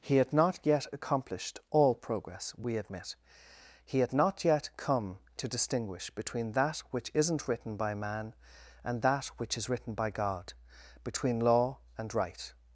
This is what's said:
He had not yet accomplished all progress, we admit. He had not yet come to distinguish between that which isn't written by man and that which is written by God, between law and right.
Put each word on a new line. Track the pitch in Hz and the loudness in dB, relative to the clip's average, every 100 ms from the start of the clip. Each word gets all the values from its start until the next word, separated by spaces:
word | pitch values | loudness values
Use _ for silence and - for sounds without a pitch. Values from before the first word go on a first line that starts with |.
He | - | 4
had | 135 127 | 4 4
not | 147 175 - | 4 2 2
yet | 151 147 - | 2 2 0
accomplished | 139 - 139 - 87 - - _ | -10 -2 -2 -2 -8 -8 -12 _
all | 151 139 | 4 4
progress, | 117 - 107 - 90 - - | 4 -2 -4 -4 -12 -12 -8
we | 120 | -4
admit. | 110 101 92 - - _ - - - - - | -4 -6 -10 -12 -18 _ -20 -20 -20 -20 -20
He | - 131 | -2 0
had | 123 | 2
not | 135 180 - | 4 2 2
yet | 170 151 - | 2 2 0
come | - - 131 101 92 _ - | -8 0 0 0 -10 _ -10
to | 120 | -6
distinguish | 120 - 127 107 87 - | -4 -2 -2 -2 -8 -10
between | - - 120 113 | -8 -6 -4 -2
that | 117 143 156 - | 2 0 -2 -6
which | 127 - | -6 -2
isn't | 151 156 156 - | 0 2 0 -2
written | 117 113 104 | -4 -4 -2
by | 107 | -2
man | 104 104 107 110 - - - - - | -2 -4 -6 -8 -14 -20 -20 -20 -10
and | - 120 | -4 2
that | 127 139 - - | 2 2 -4 -8
which | 120 - | -6 -4
is | 104 | -2
written | 123 - | -4 -4
by | 104 110 | -4 -4
God, | 107 101 92 - - - - - - | 0 -2 -2 -10 -20 -20 -20 -20 -12
between | - - 131 117 | -8 -2 -2 2
law | 117 120 127 135 - - | 4 6 4 -4 -14 -10
and | 113 | -4
right. | 113 90 - - - _ | -2 -2 -6 -16 -16 _